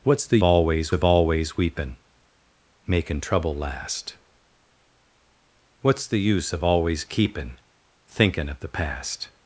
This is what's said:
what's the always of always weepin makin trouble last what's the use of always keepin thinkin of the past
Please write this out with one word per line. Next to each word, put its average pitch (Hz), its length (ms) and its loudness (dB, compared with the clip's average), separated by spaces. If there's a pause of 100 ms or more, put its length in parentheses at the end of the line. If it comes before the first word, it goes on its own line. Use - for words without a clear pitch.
what's 139 220 2
the 117 180 2
always 82 520 4
of 90 120 0
always 82 520 2
weepin 76 420 -4 (840)
makin 85 360 -2
trouble 82 340 -2
last - 600 -10 (1700)
what's 131 260 0
the 110 100 0
use 98 340 0
of 85 120 -6
always 85 400 2
keepin 76 540 -4 (500)
thinkin 85 400 0
of 71 100 -10
the - 80 -12
past - 640 -8 (160)